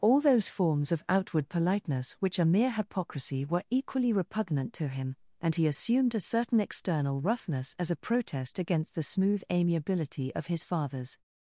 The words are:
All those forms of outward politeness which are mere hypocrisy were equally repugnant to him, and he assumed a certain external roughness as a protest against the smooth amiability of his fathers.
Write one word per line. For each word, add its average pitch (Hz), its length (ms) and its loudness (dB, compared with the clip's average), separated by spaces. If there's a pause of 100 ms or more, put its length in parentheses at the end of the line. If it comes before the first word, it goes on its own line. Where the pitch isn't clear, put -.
All 247 180 6
those 262 300 4
forms 151 420 2
of 165 160 0
outward 180 400 0
politeness 170 640 -2
which - 260 -2
are 170 60 4
mere 208 260 4
hypocrisy 165 760 -4
were 165 240 -2
equally 254 420 0
repugnant 180 640 -2
to 156 140 -4
him, 131 280 -4 (240)
and 165 140 0
he 160 140 2
assumed 240 480 0
a 220 40 0
certain 233 400 0
external 143 640 -2
roughness 151 560 -2
as 175 140 -2
a 170 40 2
protest 151 640 -4
against 165 380 -2
the 160 80 -2
smooth 196 480 0
amiability 170 840 0
of - 140 -6
his 170 160 -2
fathers. 139 560 -4 (260)